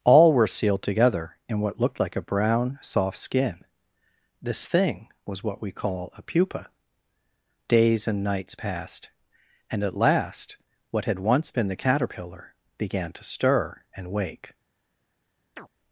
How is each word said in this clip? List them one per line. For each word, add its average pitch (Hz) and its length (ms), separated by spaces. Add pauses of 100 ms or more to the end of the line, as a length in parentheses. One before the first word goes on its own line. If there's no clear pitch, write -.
All 151 300
were 120 140
sealed 101 340
together 101 560 (100)
in 110 120
what 104 200
looked 127 200
like 92 160
a 95 80
brown, 117 580
soft 95 360
skin. 127 460 (800)
This 120 240
thing 175 440 (180)
was 95 160
what 104 180
we 101 100
call 92 460
a - 60
pupa. - 460 (960)
Days 113 400
and 101 160
nights 101 320
passed 87 540 (640)
and 104 100
at 95 120
last 110 640 (320)
what 107 160
had 95 140
once 117 320
been 110 180
the 95 60
caterpillar 101 800 (220)
began 92 360
to - 100
stir 127 600 (120)
and 92 160
wake. 98 400 (1400)